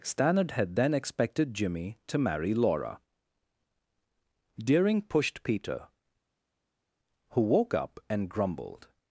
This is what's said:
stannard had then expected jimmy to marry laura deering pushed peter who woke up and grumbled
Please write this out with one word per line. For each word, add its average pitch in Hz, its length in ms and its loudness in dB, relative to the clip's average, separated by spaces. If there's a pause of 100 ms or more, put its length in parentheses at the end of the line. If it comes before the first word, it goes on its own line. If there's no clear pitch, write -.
stannard 170 460 2
had 92 260 0
then 135 180 4
expected 131 600 -2
jimmy 95 440 -4 (100)
to 147 100 -4
marry 95 360 0
laura 80 460 0 (1600)
deering 185 440 2
pushed - 420 -2
peter 95 440 -4 (1400)
who 120 100 2
woke 156 320 2
up 71 260 -4 (100)
and 101 200 -2
grumbled 71 580 -4 (240)